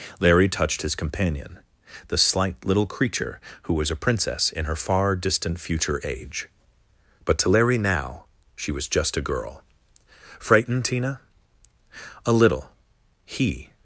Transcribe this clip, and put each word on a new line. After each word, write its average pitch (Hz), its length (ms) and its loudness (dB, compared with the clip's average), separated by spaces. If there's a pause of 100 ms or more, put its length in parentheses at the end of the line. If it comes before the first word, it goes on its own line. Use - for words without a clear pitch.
(180)
Larry 90 300 6
touched - 320 -2
his 78 140 -4
companion 80 640 -4 (500)
the 87 100 -2
slight - 480 0
little 101 200 4
creature - 540 -4 (240)
who - 100 -2
was 78 180 -2
a 78 60 -4
Princess - 520 -2
in - 140 -4
her 78 140 -2
far 98 380 0
distant 90 440 -2
future 80 460 -2
age. 69 440 -8 (760)
But 98 140 2
to - 100 0
Larry 117 280 4
now 82 480 -2 (300)
she - 160 -6
was 69 160 -6
just - 300 0
a 69 100 -4
girl. 64 360 -6 (760)
"Frightened, 120 460 4
Tina?" 127 340 -4 (1040)
"A 117 80 2
little." 113 380 4 (520)
He - 460 -4 (160)